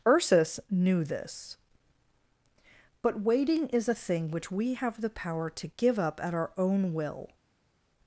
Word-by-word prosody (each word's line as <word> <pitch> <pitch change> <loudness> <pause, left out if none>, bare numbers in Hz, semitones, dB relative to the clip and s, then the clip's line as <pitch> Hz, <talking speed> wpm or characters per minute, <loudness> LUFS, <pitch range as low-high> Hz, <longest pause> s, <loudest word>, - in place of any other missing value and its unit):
Ursus 190 - +6
knew 185 -3 +3
this. 150 - -8 1.4
But 230 -3 0
waiting 280 +8 +2
is 240 -2 +1
a 235 - +3
thing 170 -7 -3
which 165 +2 -6
we 225 +7 -1
have 235 -3 -4
the 225 0 -2
power 165 -5 -5
to 160 +1 -10
give 245 -3 +3
up 155 -3 -2
at 175 0 -3
our 165 -1 -2
own 185 -1 +1
will. 155 -2 -6
190 Hz, 150 wpm, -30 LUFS, 165-235 Hz, 1.4 s, Ursus